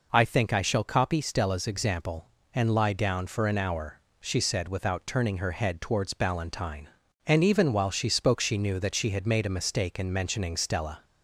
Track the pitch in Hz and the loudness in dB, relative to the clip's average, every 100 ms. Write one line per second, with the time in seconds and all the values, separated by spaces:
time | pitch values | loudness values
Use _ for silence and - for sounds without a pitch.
0 | _ 117 117 135 113 107 92 120 - 131 | _ 4 4 2 2 0 2 0 2 0
1 | 131 160 - - 98 92 - 95 113 87 | 2 0 -2 0 0 0 -4 -2 -2 -2
2 | 90 82 - _ _ 127 113 110 107 95 | -4 -8 -12 _ _ -2 2 4 2 0
3 | 101 92 92 - 107 101 95 82 76 - | 0 -2 -4 -2 0 0 0 -4 -6 -14
4 | _ _ - 127 - 95 87 92 101 90 | _ _ -4 -2 0 -2 -4 -2 -2 -2
5 | - 131 117 95 92 87 107 85 - 107 | -2 0 0 0 -4 -2 -2 -4 -2 -2
6 | 98 - 95 87 82 - 87 73 73 _ | -2 -2 -2 -2 -6 -8 -8 -8 -14 _
7 | _ _ - 156 185 208 160 101 98 - | _ _ 2 4 4 4 4 2 0 -2
8 | 117 - 135 120 - 104 101 92 98 - | -2 2 2 2 0 0 0 0 -2 -2
9 | 113 98 101 110 104 92 - - 90 - | -2 -2 0 0 0 -2 -2 -2 -2 -2
10 | 92 92 92 - 87 82 - 90 78 73 | -2 -2 -2 -2 -2 -4 -2 -2 -2 -10
11 | _ _ | _ _